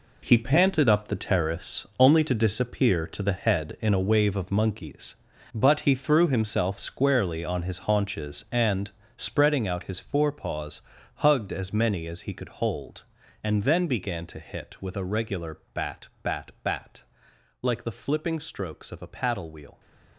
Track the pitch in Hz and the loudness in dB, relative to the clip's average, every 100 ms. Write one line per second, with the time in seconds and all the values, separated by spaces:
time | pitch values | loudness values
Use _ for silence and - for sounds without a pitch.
0 | _ - - 117 - 156 190 190 123 104 | _ -20 4 4 6 4 4 4 4 4
1 | - 98 - 92 80 85 - - - - | 0 -6 0 0 0 -2 -4 -6 -6 4
2 | 131 160 151 113 110 - 123 - 127 85 | 6 6 2 2 2 2 -2 0 2 2
3 | 80 - 98 90 117 87 78 - 110 98 | -2 -2 -2 0 0 0 -2 -4 2 2
4 | 95 110 104 95 90 101 110 104 76 - | 4 4 4 0 0 0 0 -2 -12 -8
5 | - - _ _ - 110 131 151 - 131 | -8 -10 _ _ -10 2 4 4 2 2
6 | - 151 170 123 110 107 92 98 - - | 2 4 4 2 0 0 -2 -2 -8 0
7 | 139 131 92 82 80 90 87 90 - 104 | 2 2 0 -2 -2 -2 -2 -4 2 2
8 | 101 - 73 73 - 123 113 95 98 _ | 2 -4 -8 -8 -4 0 0 0 -4 _
9 | _ - - - 147 143 101 90 - 92 | _ -8 -2 2 2 2 -2 -4 -4 -8
10 | - 147 151 143 90 76 76 - _ - | -4 0 0 -2 -6 -4 -6 -10 _ -20
11 | - - 151 139 101 90 92 107 113 92 | -20 2 4 4 0 -4 -2 0 2 0
12 | 82 85 - 95 90 - 113 78 65 - | -4 -6 -6 -8 -12 -4 -2 -2 -8 -16
13 | _ _ _ _ 110 104 110 175 175 117 | _ _ _ _ 0 2 2 2 2 -2
14 | 92 85 85 92 - 85 - - 95 98 | -2 -6 -6 -12 -10 -10 -10 -8 -6 -4
15 | 92 107 107 92 82 78 _ - 76 - | -2 -2 -2 -4 -6 -10 _ -6 -6 -8
16 | - _ 87 78 - - 98 80 - - | -18 _ -6 -6 -8 -8 -6 -6 -10 -20
17 | _ _ _ _ _ _ 127 113 - - | _ _ _ _ _ _ -2 -2 -6 -8
18 | - 151 165 160 - - 90 78 - 90 | -4 -2 -2 -4 -6 -6 -8 -8 -12 -10
19 | 87 - 123 113 82 78 73 - _ _ | -12 -4 -4 -2 -6 -12 -16 -20 _ _
20 | _ | _